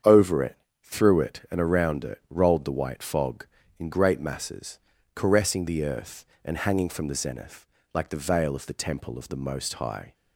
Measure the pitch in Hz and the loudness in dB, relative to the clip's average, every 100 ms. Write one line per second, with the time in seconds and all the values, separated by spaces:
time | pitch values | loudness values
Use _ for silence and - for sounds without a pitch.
0 | 107 107 90 78 64 - _ _ _ - | 10 8 8 0 -2 -8 _ _ _ 2
1 | 104 87 69 - - 87 85 90 85 73 | 6 6 2 -6 -8 -2 0 2 0 -2
2 | - - _ 80 90 82 71 67 65 60 | -6 -12 _ 2 4 4 0 -4 -6 -8
3 | - 78 67 58 - _ _ _ 82 87 | -4 -2 -2 -6 -18 _ _ _ -6 2
4 | 95 73 73 65 - 50 - - _ _ | 2 2 -4 -8 -10 -12 -16 -20 _ _
5 | _ - 101 104 101 95 85 82 73 60 | _ -4 2 2 2 -4 -4 -4 -4 -6
6 | - - _ _ - 82 104 98 90 - | -10 -20 _ _ -8 -4 0 0 -2 -4
7 | 76 69 69 62 50 - _ _ _ 82 | -6 -6 -6 -8 -14 -20 _ _ _ -6
8 | 80 78 73 85 78 69 - 71 82 69 | -4 -6 0 0 0 -4 -8 -8 -6 -6
9 | - 60 - 67 67 67 - - 58 50 | -8 -14 -10 -8 -6 -6 -8 -8 -8 -8
10 | - _ _ | -14 _ _